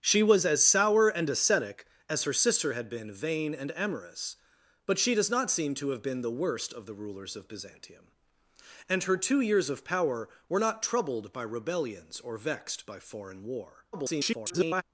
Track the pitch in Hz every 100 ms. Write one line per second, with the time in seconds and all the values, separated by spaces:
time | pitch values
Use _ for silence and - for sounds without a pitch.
0 | - 208 214 202 175 147 - 196 214 214
1 | 220 170 156 127 - 196 104 101 - _
2 | - 156 147 131 240 - 151 120 117 117
3 | 107 98 156 156 151 156 139 165 202 131
4 | 87 - - - _ _ _ _ - 190
5 | 240 214 196 240 208 - 147 139 143 127
6 | 135 127 120 120 175 113 - 120 104 104
7 | 104 98 95 107 90 104 95 - - 87
8 | 90 _ _ _ _ _ - - - 185
9 | 185 185 - 277 226 208 139 131 - 180
10 | 160 117 107 - _ 180 220 208 - 240
11 | 165 117 101 131 117 117 110 175 127 95
12 | 82 - 123 113 131 135 - - - 98
13 | - 107 95 95 104 127 92 - _ 190
14 | 135 156 143 - 107 147 165 185 -